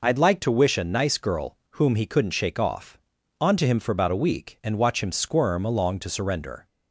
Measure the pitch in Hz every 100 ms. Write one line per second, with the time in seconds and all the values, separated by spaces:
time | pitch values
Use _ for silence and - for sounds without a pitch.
0 | 117 123 175 202 - 117 139 - 87 117
1 | 147 - 104 82 67 _ _ - 147 110
2 | 107 147 104 - 95 - 98 50 - -
3 | _ _ _ _ 165 202 135 117 - 95
4 | 90 92 160 - - - 110 107 120 -
5 | 98 - - 160 117 87 104 117 90 95
6 | 90 - 98 90 71 60 _ _ _